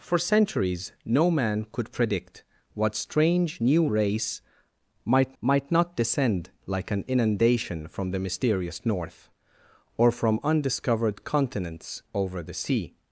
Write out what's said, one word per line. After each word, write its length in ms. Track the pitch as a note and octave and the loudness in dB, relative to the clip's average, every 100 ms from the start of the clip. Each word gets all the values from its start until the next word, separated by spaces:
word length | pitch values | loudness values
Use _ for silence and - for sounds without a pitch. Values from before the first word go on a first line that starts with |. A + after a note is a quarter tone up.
For 160 | - F3 | -2 -2
centuries 720 | - G#3+ G#3 C3 F#2+ F2 - _ | 2 2 2 2 0 -2 -8 _
no 240 | A2+ B2+ F3 | 0 2 4
man 380 | D#3+ A2+ G#2+ G#2+ | 2 0 -2 -4
could 200 | - A2 | -6 -6
predict 520 | - A#2 F#2+ - - _ _ _ | -2 -2 -2 -6 -20 _ _ _
what 220 | G#2+ G#2+ | -2 -2
strange 640 | - - D3+ D#3+ F3 E3+ - | -2 -4 0 2 2 0 0
new 260 | A#2 D#3+ | 2 2
race 560 | D#3 G#2+ G#2 G#2+ - - _ _ _ _ _ _ | 2 2 2 0 -4 -10 _ _ _ _ _ _
might 320 | - C3 C3 - | 0 2 2 -2
might 300 | B2 C#3 - | 0 0 2
not 240 | E3 F3 | 0 0
descend 540 | - A2+ - C3 F#2+ F2 _ | -2 -2 0 0 0 -4 _
like 240 | - F#2+ - | -6 -6 -2
an 160 | G2+ - | -4 -2
inundation 800 | B2+ A2+ G#2 A#2 A#2+ - E2 D#2 | 0 0 4 4 2 -2 -8 -6
from 240 | - F#2 | -4 -4
the 80 | F#2+ | -2
mysterious 640 | F#2+ - B2 F#2+ F2 - | -4 -2 0 0 -2 -4
North, 460 | A2+ G2 F2 - _ _ _ _ _ _ _ | -2 -2 -4 -10 _ _ _ _ _ _ _
or 160 | - A#2+ | 2 2
from 280 | A#2 A#2 G#2+ | 4 0 0
undiscovered 800 | D3 D#3+ C#3 - - A2+ A2+ G#2 | 0 0 0 -2 -2 0 0 -4
continents 760 | - D3 C3+ A2 F2 D#2+ - - _ | -2 0 0 -2 -6 -8 -12 -16 _
over 260 | G2+ F#2+ F2+ | -4 -4 -4
the 140 | D#2+ | -8
sea. 400 | - - B2+ E2 _ _ | -10 -2 -2 -2 _ _